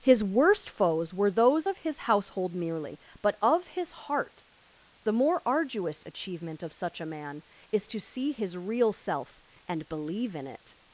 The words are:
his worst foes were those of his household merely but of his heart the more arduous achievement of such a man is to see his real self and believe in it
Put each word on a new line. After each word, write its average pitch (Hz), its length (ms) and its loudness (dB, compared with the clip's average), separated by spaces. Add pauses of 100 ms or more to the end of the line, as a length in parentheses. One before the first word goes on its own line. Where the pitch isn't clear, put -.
his 247 220 6
worst 262 460 4
foes 165 440 0
were 202 160 2
those 233 380 4
of 392 140 -2
his 311 200 -4
household 190 560 0
merely 165 420 -4 (240)
but 208 200 0
of 311 260 2
his - 240 -6
heart - 540 -6 (580)
the 220 80 0
more 277 340 2
arduous 240 600 -2
achievement 165 580 -8
of 165 100 -6
such - 280 -4
a 165 40 -6
man 151 380 -8 (280)
is 208 160 2
to 220 120 -6
see 254 320 -2
his 190 260 -4
real 220 360 2
self - 480 -4 (260)
and 160 220 -4
believe 170 460 -4
in 139 120 -6
it - 280 -16 (180)